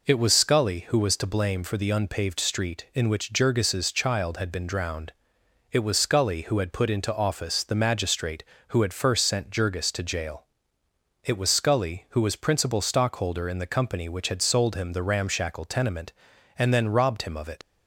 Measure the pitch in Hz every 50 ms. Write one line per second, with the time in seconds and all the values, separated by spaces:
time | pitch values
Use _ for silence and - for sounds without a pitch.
0 | _ - 143 117 117 107 - - - - 147 151 135 101 87 87 - - - 113
1 | 104 98 - - - 95 - 107 104 101 95 92 90 - - 101 101 101 104 107
2 | 104 95 - - 101 98 - - - - - - 95 87 85 - - _ _ 135
3 | 120 110 107 104 - - 107 - 131 135 123 120 107 - - 92 87 - - -
4 | - 131 120 107 92 85 82 - 98 90 87 92 90 87 95 98 90 82 80 78
5 | 80 80 _ _ _ _ _ _ _ _ _ _ _ _ - 127 107 107 98 -
6 | - - - 147 139 107 87 82 82 - 110 104 95 90 - - 123 107 107 101
7 | - - - 107 104 98 - - 85 82 - - - - 107 104 110 113 117 101
8 | 98 - - - - 82 80 80 - _ - - _ _ - 120 107 92 - -
9 | - 131 117 - - - 107 98 - - 104 113 110 104 92 85 - - - -
10 | 90 85 - 85 80 78 73 - _ _ _ _ _ _ _ _ _ _ _ _
11 | _ _ _ _ _ - 120 95 95 92 - - - 147 143 127 95 82 85 90
12 | - _ - 123 113 104 - - - - 156 147 - 131 120 104 - - - 131
13 | 123 120 - - 98 90 85 87 87 87 90 90 90 - - - - - - 90
14 | 85 85 85 92 - - 104 92 - - - 123 120 117 - 92 90 87 87 117
15 | 90 98 104 101 98 98 - - 92 85 - - 82 - - 127 127 113 90 82
16 | 85 - _ _ - - - _ _ _ _ - 123 123 123 120 113 107 104 120
17 | 127 135 113 101 - 87 78 78 76 82 80 _ - _ _ _ _